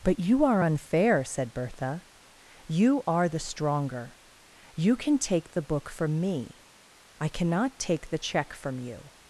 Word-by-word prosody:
"But 185 Hz, 0 st, +2 dB
you 245 Hz, -, +4 dB
are 225 Hz, -10 st, +5 dB
unfair," 165 Hz, -, +3 dB
said 130 Hz, -2 st, -5 dB
Bertha, 130 Hz, +5 st, -6 dB, 0.6 s
"you 240 Hz, -, +4 dB
are 175 Hz, +1 st, +3 dB
the 165 Hz, -1 st, -4 dB
stronger. 145 Hz, -6 st, -3 dB, 0.6 s
You 200 Hz, +10 st, +4 dB
can 295 Hz, +2 st, +2 dB
take 175 Hz, -, -1 dB
the 175 Hz, -, -2 dB
book 145 Hz, -1 st, -4 dB
from 160 Hz, -1 st, -2 dB
me. 165 Hz, -, -4 dB, 0.5 s
I 155 Hz, +1 st, -1 dB
cannot 180 Hz, -, -1 dB
take 160 Hz, -7 st, -2 dB
the 160 Hz, -, -3 dB
check 150 Hz, -1 st, -2 dB
from 135 Hz, -2 st, -7 dB
you." 125 Hz, -2 st, -12 dB
165 Hz, 155 wpm, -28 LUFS, 140-190 Hz, 0.6 s, are